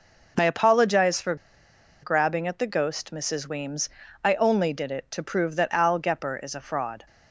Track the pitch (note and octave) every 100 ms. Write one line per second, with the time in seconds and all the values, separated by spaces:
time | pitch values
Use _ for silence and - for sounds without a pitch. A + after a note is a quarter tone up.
0 | _ _ _ - E3+ - A3+ A3+ A3 G3
1 | F#3 F3 - D#3 _ _ _ _ _ _
2 | - D#3 D#3 E3 E3+ F3+ A#3+ F3 D3 D#3
3 | - D#3 - D3 C#3+ D3 C#3+ D3 - -
4 | - - G3 - A3 A3 E3+ D3 C#3 C3+
5 | _ - D#3+ G3 E3+ D#3 E3+ E3+ E3+ F3
6 | E3+ D#3+ C#3+ C3 C#3 C#3+ - D3 A#2+ A2+
7 | - _ _